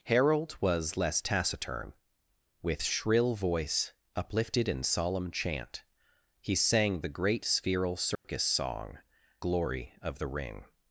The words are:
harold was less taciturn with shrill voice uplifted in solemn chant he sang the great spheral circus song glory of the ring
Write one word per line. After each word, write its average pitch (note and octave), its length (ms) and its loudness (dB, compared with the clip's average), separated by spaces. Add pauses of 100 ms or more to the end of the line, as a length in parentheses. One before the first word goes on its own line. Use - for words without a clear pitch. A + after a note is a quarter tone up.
harold D3+ 540 4
was E2+ 380 2
less E2+ 240 2
taciturn A#1+ 720 -2 (680)
with E2 220 -2
shrill A#2 520 2
voice E2+ 580 0 (220)
uplifted A2 520 -2
in C2+ 160 -2
solemn F2+ 480 0
chant C#2+ 520 -6 (580)
he G2+ 140 -2
sang G#2 460 4
the D#2+ 80 -6
great F#2+ 360 0
spheral F#2 500 0
circus - 480 -2
song A1 540 -2 (420)
glory D2 600 -2
of D2+ 180 -6
the D2+ 80 -4
ring C2 380 -6 (260)